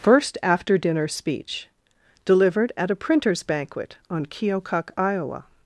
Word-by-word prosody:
First 255 +7 +5
after 180 +2 +3
dinner 160 -3 0
speech; 155 - -5 0.6
delivered 190 +5 +5
at 180 +3 -2
a 205 - +1
printers' 220 - +1
banquet 150 -4 -5
on 165 -5 -3
Keokuk, 190 -1 -3
Iowa. 190 -5 -2
185 Hz, 125 wpm, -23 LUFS, 165-205 Hz, 0.6 s, First